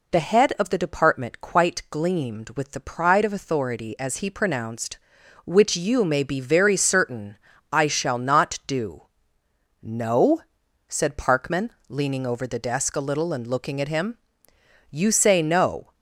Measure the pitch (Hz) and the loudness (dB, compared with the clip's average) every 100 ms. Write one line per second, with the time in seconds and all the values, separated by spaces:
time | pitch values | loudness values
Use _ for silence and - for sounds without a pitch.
0 | _ 170 151 226 277 - 202 175 185 - | _ -2 2 4 4 2 -2 -2 -4 2
1 | 160 - 120 - - 180 175 - - 151 | 2 2 -8 -10 -2 2 2 -2 -10 -4
2 | 170 185 127 107 110 113 135 131 - - | -2 -2 -4 -8 -10 -8 -8 -10 -12 -2
3 | 170 196 214 202 - 160 127 113 113 - | 2 4 2 -4 -2 -2 -2 -6 -8 -8
4 | 131 - 196 - 202 131 113 117 - - | -8 -6 -8 -2 -2 -2 -6 -8 -12 -12
5 | _ _ - - - 180 208 170 180 254 | _ _ -20 -18 2 4 4 2 0 2
6 | 180 143 139 139 127 165 202 185 - 190 | 2 0 -2 -4 2 4 4 2 2 2
7 | - 120 101 101 _ _ _ 151 151 - | 0 -6 -12 -16 _ _ _ 0 2 0
8 | 143 120 127 147 147 - - 135 104 73 | -2 -2 2 2 2 -4 -6 -6 -6 -10
9 | _ _ _ _ _ _ _ _ 110 117 | _ _ _ _ _ _ _ _ -10 -6
10 | 113 120 233 320 _ _ _ _ _ - | 0 4 4 2 _ _ _ _ _ -4
11 | 151 - - 131 - 170 233 _ _ 135 | -4 -2 0 0 0 -4 -4 _ _ -4
12 | 143 135 127 120 131 120 123 127 - 151 | -4 -4 -4 -6 -6 -6 -4 -4 -4 -4
13 | 139 143 170 143 117 127 - 139 143 156 | -4 -4 -2 -4 -4 -6 -4 -6 -4 -2
14 | 202 240 _ _ _ _ _ _ _ 143 | -4 -8 _ _ _ _ _ _ _ -2
15 | 208 208 220 185 156 175 139 80 - _ | 0 4 4 4 4 2 2 0 -14 _